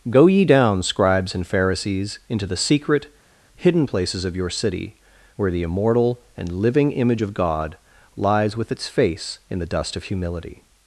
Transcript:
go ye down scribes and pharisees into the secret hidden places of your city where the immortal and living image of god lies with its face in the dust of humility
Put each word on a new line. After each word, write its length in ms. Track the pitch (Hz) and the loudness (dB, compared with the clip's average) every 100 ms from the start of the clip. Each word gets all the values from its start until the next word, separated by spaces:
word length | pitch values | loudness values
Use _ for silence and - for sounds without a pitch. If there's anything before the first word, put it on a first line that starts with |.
| 123 | 4
go 160 | 123 | 6
ye 200 | 170 190 | 8 6
down 360 | 170 135 117 95 | 6 6 6 2
scribes 540 | 90 - 95 95 92 | -2 2 2 2 0
and 100 | 98 | -6
pharisees 720 | 87 98 95 95 104 95 101 - _ | -2 0 0 -2 -4 -4 -6 -10 _
into 200 | 113 98 | -6 -4
the 100 | 92 | -4
secret 560 | - 147 - 147 - _ _ _ _ - | 0 0 2 -2 -2 _ _ _ _ 0
hidden 320 | 180 170 139 | 2 2 0
places 400 | 95 90 98 92 | -2 -2 -4 -6
of 100 | 87 | -4
your 140 | 87 | -6
city 500 | - 110 90 87 _ _ _ _ - | -2 -4 -4 -10 _ _ _ _ -4
where 140 | 98 | -2
the 120 | 87 | -2
immortal 600 | 85 90 110 117 120 120 _ | -2 0 2 2 0 -2 _
and 260 | - 90 90 | -10 -8 -2
living 320 | 113 143 143 | 0 2 0
image 300 | - 120 113 | 2 0 0
of 140 | 104 | -2
god 420 | 104 87 78 78 - _ _ _ | -2 -2 -2 -6 -10 _ _ _
lies 420 | - 101 107 107 110 | -4 0 2 0 -2
with 140 | 113 | -6
its 160 | 123 - | -8 -4
face 540 | - 107 80 - - _ | 0 0 0 -10 -14 _
in 80 | 95 | -8
the 80 | 85 | -4
dust 300 | 85 76 - | -4 -4 -10
of 80 | |
humility 580 | - 95 87 85 82 - _ _ | -8 -6 -4 -6 -12 -20 _ _